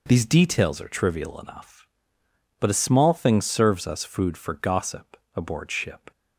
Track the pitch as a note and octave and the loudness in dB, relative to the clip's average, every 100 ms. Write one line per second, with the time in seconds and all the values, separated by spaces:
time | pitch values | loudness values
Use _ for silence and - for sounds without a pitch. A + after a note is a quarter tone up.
0 | - B2 A2 E3 F3 - F2 C#2+ - - | 4 2 4 4 4 2 0 -2 -10 -2
1 | F#2+ D#2+ - - - - - _ _ _ | -2 -2 -10 -12 -16 -18 -20 _ _ _
2 | _ _ _ _ _ _ G#2+ G2+ - C3 | _ _ _ _ _ _ -2 -2 2 4
3 | D#3 E3 B2+ G#2+ - - A2 F#2 - D#2+ | 4 2 2 2 0 2 2 2 -6 -10
4 | - - F2+ D#2+ - D2+ G2 F#2 - F2+ | -8 -4 -4 -4 -10 -6 -2 -2 -4 -12
5 | _ - _ - E2+ D2+ D#2+ - - - | _ -20 _ -10 -8 -10 -8 -8 -8 -14
6 | - _ _ | -20 _ _